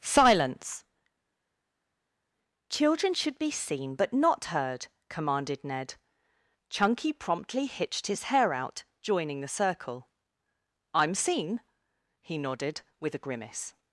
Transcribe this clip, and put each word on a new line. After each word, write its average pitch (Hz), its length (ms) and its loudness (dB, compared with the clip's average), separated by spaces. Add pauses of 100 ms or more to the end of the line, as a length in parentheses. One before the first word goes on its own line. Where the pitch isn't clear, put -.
"Silence! 202 800 4 (1900)
Children 320 460 2
should - 240 -4
be 311 120 -2
seen, 135 440 -6
but - 180 0
not 294 320 2
heard," 131 460 -4 (200)
commanded 139 560 -2
Ned. 135 300 -6 (760)
Chunky 233 420 2
promptly 240 540 -4
hitched - 420 -4
his 202 160 -4
hair 247 280 4
out, 131 320 -6 (160)
joining 156 400 -2
the 139 80 -6
circle. 165 600 -2 (840)
"I'm 160 220 2
seen," 233 460 -2 (600)
he - 160 -8
nodded, 139 460 -4 (160)
with 156 160 -2
a 147 40 -6
grimace. 120 560 -8 (180)